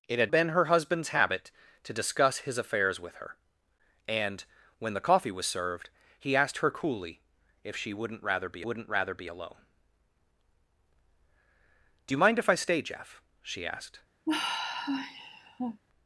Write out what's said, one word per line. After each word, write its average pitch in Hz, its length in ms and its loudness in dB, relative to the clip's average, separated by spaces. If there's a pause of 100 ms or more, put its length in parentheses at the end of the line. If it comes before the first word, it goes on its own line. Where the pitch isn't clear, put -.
It 120 120 2
had 113 120 6
been 165 200 6
her 165 160 4
husband's 165 440 2
habit 95 420 2 (320)
to 117 100 -10
discuss 131 440 2
his 123 200 -6
affairs 98 420 0
with 85 160 -12
her, - 200 -14 (720)
and, 104 360 -2 (340)
when 110 160 -4
the 98 60 -2
coffee 170 320 4
was 92 140 -6
served, 90 440 -4 (280)
he 135 180 -2
asked 139 220 2
her 151 120 2
coolly 98 520 -4 (420)
if 104 120 -8
she - 180 -6
wouldn't 107 280 -6
rather 92 260 0
be 87 140 -10
wouldn't 113 280 -6
rather 95 260 0
be 90 140 -10
alone. 85 400 -12 (2500)
"Do - 80 0
you 135 40 2
mind 208 220 6
if 226 100 2
I 190 60 6
stay, - 280 0
Jeff?" - 380 -12 (220)
she - 240 -10
asked. - 320 -10 (2000)